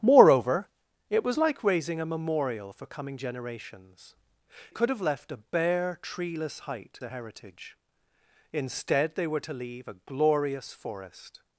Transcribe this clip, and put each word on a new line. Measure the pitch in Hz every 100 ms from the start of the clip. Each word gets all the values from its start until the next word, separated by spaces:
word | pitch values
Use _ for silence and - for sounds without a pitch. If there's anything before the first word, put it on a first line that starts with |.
Moreover, | 214 277 180 135 110 160 196 _ _ _ _
it | 214
was | 247 247
like | 311 285
raising | 208 180 143 160
a |
memorial | 160 165 160 156 135 110 98
for | -
coming | 131 - 139 135
generations. | 127 123 120 117 - 98 92 92 - _ _ _ _ - -
Could | - 233
have | 233
left | 175 139 -
a | 120
bare, | _ 170 170 175 180 175
treeless | - - 175 160 156 -
height | - 120 - -
a | 120
heritage. | 127 113 - 104 85 - - _ _ _ _ _ _ _
Instead | 156 131 - - 143 156
they | - 165
were | 151
to | 151
leave | 135 123 123 123
a | 95
glorious | - 113 156 147 143 135 -
forest. | - 120 101 95 - - - _